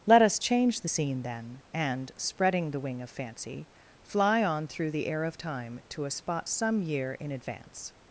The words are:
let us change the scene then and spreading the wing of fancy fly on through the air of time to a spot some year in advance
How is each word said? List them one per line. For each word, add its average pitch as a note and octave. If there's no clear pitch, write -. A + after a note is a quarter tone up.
let A3+
us G#3+
change B3
the E3
scene C3+
then A#2+
and C3
spreading F3+
the C#3+
wing C3
of B2
fancy B2+
fly G#3
on D#3
through D#3
the D3+
air D#3
of E3
time B2
to D3
a C#3
spot -
some A3+
year C#3
in D3
advance A#2+